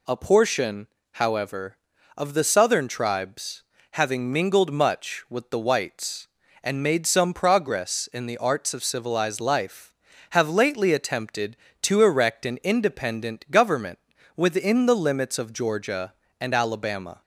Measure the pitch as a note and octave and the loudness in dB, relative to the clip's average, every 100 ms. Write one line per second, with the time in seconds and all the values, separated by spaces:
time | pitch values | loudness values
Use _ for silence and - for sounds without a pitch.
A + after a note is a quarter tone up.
0 | - B2+ - G3+ A3+ - A#2 G2+ G#2 _ | -4 -6 4 4 6 0 -2 -4 -12 _
1 | _ - A#2 A2 G2+ G2 F#2+ _ _ _ | _ -2 0 0 -4 -8 -10 _ _ _
2 | _ - D3 D3 D3 G3+ A3+ G#3+ B2+ - | _ -10 -4 -2 2 4 6 4 0 -2
3 | A2+ G2 F#2+ G2+ - - _ _ _ - | -2 -2 -4 -10 -14 -14 _ _ _ -2
4 | C#3+ B2+ B2 D3 F#3+ G3 F3 C#3+ C#3 F#2+ | 0 0 -2 -2 2 2 2 2 0 0
5 | - - - A#2+ - A#2+ A2+ B2+ F2 _ | -8 -14 -10 -10 -6 -4 0 0 -2 _
6 | - - - _ _ _ - C3+ C#3+ E3 | -10 -10 -16 _ _ _ -8 -2 -2 0
7 | D#3+ F#3+ F3 F3 F3+ F#3+ C3 G2+ F2+ - | 2 2 2 0 2 2 2 -4 -4 -8
8 | - B2 A#2+ A#2+ A#2 D3 - B2+ - B2+ | -6 -8 -8 -4 -2 -2 -4 -6 -6 -4
9 | A#2+ A2+ A2 G#2 A#2 C#3 F#2+ - - _ | -2 -2 -2 -4 -2 -2 -2 -12 -20 _
10 | _ - - F3 D#3 F3+ C#4 C#4+ F#3+ D3 | _ -20 0 2 2 2 2 2 0 0
11 | - B2 A2 - G#2 - _ _ - G3+ | 0 -6 -6 -8 -8 -8 _ _ 0 4
12 | A3 C3+ A2+ - B2 B2 F3+ A#3 G#3 - | 4 6 2 0 -10 -6 -2 0 -2 -2
13 | B2 A2+ A#2 A2+ - F#3+ A#3 C#3+ G2 - | -6 -6 -8 -10 2 2 4 0 -4 -12
14 | _ _ _ - F3+ F3+ F#3 A#3 B3 A#3 | _ _ _ 0 0 2 2 2 4 4
15 | D3+ C3+ C3 - A2+ A2+ A#2 G#2+ G#2 F#2+ | 2 0 -2 -4 -8 -4 -2 -2 -4 -6
16 | F#2 _ _ _ B2+ B2 A#2 A2 G#2+ G2+ | -6 _ _ _ 0 0 0 -2 -4 -6
17 | F2 F2 | -8 -14